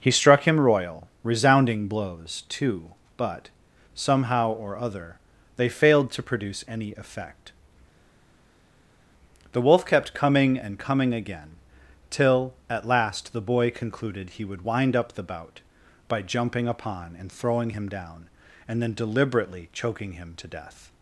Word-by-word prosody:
He 130 - +3
struck 140 +3 +8
him 160 -1 +6
royal, 90 - +1
resounding 115 -2 +4
blows, 90 -6 -7
too, 85 -1 -4 0.2
but, - - -6 0.4
somehow 125 -4 +1
or 105 -3 -8
other, 100 -9 -9 0.4
they 125 0 +1
failed 145 0 +5
to - - -6
produce 105 -6 -6
any 110 -3 -8
effect. 105 -1 -15 2.0
The 120 - -1
wolf 155 +8 +7
kept 155 -6 +2
coming 140 -2 +4
and 105 -5 -10
coming 135 +1 0
again, 90 -8 -9 0.5
till, 130 -1 +3 0.2
at 115 -1 -5
last, 115 -5 0
the 115 - -5
boy 120 +3 +1
concluded 110 -5 -9
he 105 +5 -10
would 100 +2 -12
wind 125 +3 +1
up 120 0 -1
the 105 - -9
bout 85 -2 -13 0.5
by 115 -3 -2
jumping 120 +5 -2
upon, 95 -8 -8
and 95 -1 -14
throwing 120 +1 -2
him 105 -2 -7
down, 85 -4 -13 0.4
and 115 +1 -4
then 115 -1 -2
deliberately 110 - -1
choking 105 -5 -6
him 85 -1 -16
to - - -14
death. - - -16
115 Hz, 145 wpm, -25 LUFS, 100-125 Hz, 2.0 s, struck